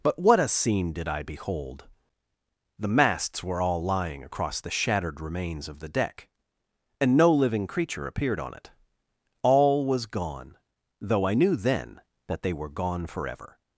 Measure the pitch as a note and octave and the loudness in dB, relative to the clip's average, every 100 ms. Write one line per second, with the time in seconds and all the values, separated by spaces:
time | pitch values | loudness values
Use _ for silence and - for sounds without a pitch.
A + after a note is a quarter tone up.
0 | D3+ - F#3 A3+ C#3 - B2 G2+ F2 D#2+ | 0 2 4 6 4 0 2 2 0 -2
1 | D#2+ D2+ D2 D2+ - E2+ C2+ C#2 - _ | -4 -6 -6 -8 -6 -6 -6 -12 -18 _
2 | _ _ _ _ _ _ _ - G2+ A#2 | _ _ _ _ _ _ _ -8 0 4
3 | C3 D#2+ - - F2+ F2+ F2+ E2+ F2+ F#2+ | 4 2 -6 -8 -6 0 0 0 0 -2
4 | F2 C#2+ C2 - D#2+ - E2+ - - G2+ | -2 -8 -12 -6 -6 -6 -6 -4 0 0
5 | F2 D2 D#2 F2 F2 D#2 D2 D2 D#2 C3 | -2 -6 -6 -4 -4 -6 -10 -12 -6 -4
6 | A2+ - - _ _ _ _ _ _ _ | -4 -6 -20 _ _ _ _ _ _ _
7 | C3 C3+ E3+ D3+ C3 A2 G2 - E3 - | 4 8 8 6 4 2 -2 -4 -6 -6
8 | C3+ - C#3 F2+ C2 - - _ _ _ | -6 -4 -2 -2 -6 -12 -20 _ _ _
9 | _ _ _ _ B2 C3+ C#3+ C#3+ C3+ C3 | _ _ _ _ 4 6 6 4 0 -2
10 | A2 G2+ E2+ C#2 C2 - _ _ _ _ | -2 -4 -4 -8 -14 -20 _ _ _ _
11 | G2 G#2+ F#2+ A2+ F#3+ C#3+ G#2+ A#2+ A#1 G1+ | 0 2 4 4 2 2 0 -2 -6 -16
12 | _ _ - E2+ F#2+ D#2 D2+ D2 F2+ F2 | _ _ -8 -4 -2 -4 -6 -4 -4 -2
13 | E2+ F2+ C2+ B1 - _ _ | -6 -6 -8 -8 -16 _ _